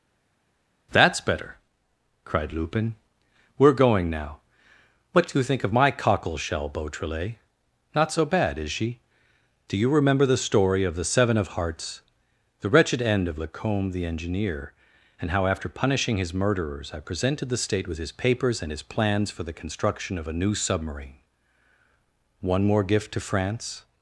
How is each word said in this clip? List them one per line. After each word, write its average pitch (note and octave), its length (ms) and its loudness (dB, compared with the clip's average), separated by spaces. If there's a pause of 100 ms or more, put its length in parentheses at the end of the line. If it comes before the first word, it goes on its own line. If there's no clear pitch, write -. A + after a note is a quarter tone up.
(920)
"That's D#3+ 280 4
better," - 380 -4 (680)
cried D2+ 280 -2
Lupin. G#2+ 440 -4 (640)
"We're C#3 160 8
going A2+ 360 4
now. D2+ 300 -6 (720)
What F3 160 4
do - 100 -2
you C3 60 2
think B2+ 200 0
of G#2+ 100 -2
my C3 200 4
cockle F2+ 460 0
shell, D2+ 320 -4
Beautrelet? D#2+ 680 -6 (560)
Not D#3 180 0
so D#3+ 120 0
bad, C#3+ 340 0
is D#2 140 -6
she? A#2+ 280 -6 (680)
Do - 80 -4
you A#2 140 2
remember C#3 360 4
the B2+ 120 4
story F#2+ 460 2
of E2+ 120 -2
the F2 80 -4
Seven A#2 320 4
of G2+ 120 0
Hearts, - 540 -6 (600)
the G#2 80 -4
wretched D3 320 4
end G#2 260 2
of D#2+ 120 -6
Lacombe, G2 560 -4
the F2+ 120 -4
engineer, E2+ 680 -4 (480)
and F2 100 -4
how, F#2+ 160 2
after F#2+ 220 0
punishing B2+ 480 0
his F2+ 180 -2
murderers, F#2 580 -2
I D#2+ 60 -10
presented B2 500 -4
the B2 80 -2
State F#2+ 300 -2
with D#2+ 120 -6
his D#2+ 120 -8
papers B2 500 0
and D2+ 120 -6
his D2+ 100 -10
plans G#2 480 0
for F2+ 140 -10
the E2 80 -8
construction - 680 -4
of D#2 80 -8
a D#2+ 60 -6
new F#2 200 0
submarine: D2+ 680 -4 (1200)
one F#2 240 2
more G#2 180 4
gift G#2 300 0
to G2+ 80 -4
France? - 640 -4 (180)